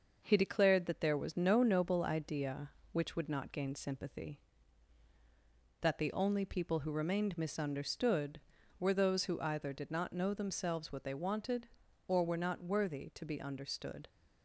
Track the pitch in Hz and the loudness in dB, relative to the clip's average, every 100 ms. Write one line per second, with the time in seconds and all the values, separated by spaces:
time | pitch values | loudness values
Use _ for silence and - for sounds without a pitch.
0 | _ _ - 196 190 - 196 190 175 165 | _ _ 2 2 4 6 6 6 2 0
1 | 156 147 147 175 180 226 247 185 180 175 | 0 0 0 0 4 6 6 4 4 0
2 | 170 156 156 147 135 139 143 - - 170 | 2 -2 -2 -4 -2 -4 -10 -14 -4 -2
3 | 165 - 151 143 - - 139 143 - 139 | -2 -4 -2 -4 -4 -6 -4 -4 -6 -6
4 | - - 156 143 _ _ _ _ _ - | -6 -8 -10 -10 _ _ _ _ _ -20
5 | - - - _ _ _ _ _ 165 - | -20 -20 -20 _ _ _ _ _ -2 0
6 | 151 - 196 202 196 185 170 160 143 151 | -2 0 0 0 -2 -4 0 -2 0 -2
7 | 160 202 208 165 160 - 147 143 139 - | 0 0 -2 -2 -4 -2 -2 -2 -4 0
8 | 247 170 147 151 - _ - - 185 190 | 2 2 0 -8 -20 _ -20 -2 0 4
9 | 190 190 - 170 156 151 143 139 143 160 | 4 2 0 -2 -2 -2 -4 -6 -4 -2
10 | 180 180 190 202 202 - 180 165 156 135 | -2 -2 -2 0 -4 -2 -2 -2 -4 -8
11 | 135 139 175 214 208 240 - - - _ | -6 -4 -2 -2 -2 -4 -4 -20 -20 _
12 | - 185 170 170 180 - 175 202 202 139 | 0 2 2 2 0 -2 0 0 0 -2
13 | - - 151 147 139 135 139 - 135 147 | -8 -10 -6 -4 -4 -6 -6 -8 -8 -8
14 | 147 _ _ _ | -14 _ _ _